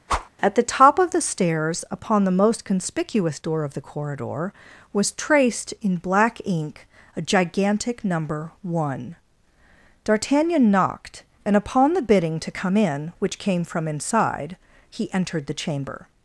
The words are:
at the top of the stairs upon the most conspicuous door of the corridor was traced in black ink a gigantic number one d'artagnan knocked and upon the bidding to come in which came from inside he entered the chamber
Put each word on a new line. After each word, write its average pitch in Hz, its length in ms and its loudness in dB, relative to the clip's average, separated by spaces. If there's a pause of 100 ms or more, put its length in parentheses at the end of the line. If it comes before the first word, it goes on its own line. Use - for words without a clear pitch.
(420)
at 196 120 2
the 240 80 4
top 269 360 6
of 359 120 2
the 349 100 0
stairs 165 680 -2
upon 202 340 0
the 190 80 2
most 202 320 2
conspicuous 185 720 -2
door 160 240 -4
of 143 120 -6
the 139 80 -8
corridor 143 720 -8 (400)
was 202 180 0
traced - 720 0
in 185 140 0
black 196 480 0
ink 156 420 -4 (300)
a 180 60 -6
gigantic 202 840 0
number 160 480 -4 (100)
one 160 540 -4 (880)
d'artagnan 277 680 4
knocked - 540 0 (220)
and 208 100 4
upon 262 380 2
the 370 80 0
bidding 170 380 2
to - 120 -10
come 185 240 -2
in 160 420 0
which - 200 -4
came 180 260 -2
from 165 240 -4
inside 156 680 -2 (320)
he - 240 -6
entered 170 320 -2
the 156 80 -6
chamber 139 520 -6 (200)